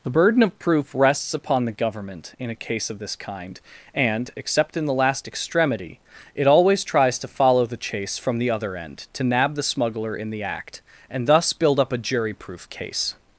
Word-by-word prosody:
The - - -5
burden 200 - +5
of 215 -6 +3
proof 155 -5 +1
rests 135 +2 +3
upon 135 -4 0
the 115 - -3
government 105 -6 -6
in 125 -2 -7
a 115 - -6
case 110 -1 -4
of 110 - -9
this 105 -1 -7
kind 95 -2 -11 0.3
and, 115 +2 0
except 155 +2 -1
in 155 - -2
the 135 - 0
last 135 +1 +1
extremity, 130 - -2 0.3
it 140 -1 0
always 190 +6 +6
tries 130 -8 +3
to - - -9
follow 125 -2 +4
the 120 +1 -9
chase 100 -3 -5
from 125 -3 -3
the 120 +1 0
other 105 -4 -3
end 80 -5 -12
to 135 - -5
nab 130 +4 +2
the 145 - -3
smuggler 110 -5 -2
in 110 0 -7
the 110 -1 -7
act 100 - -7 0.3
and 125 -2 -5
thus 160 +3 +6
build 145 -4 +2
up 135 -1 +1
a 125 - -1
jury 115 -2 -2
proof 90 -2 -15
case. - - -4
125 Hz, 205 wpm, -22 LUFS, 110-145 Hz, 0.3 s, always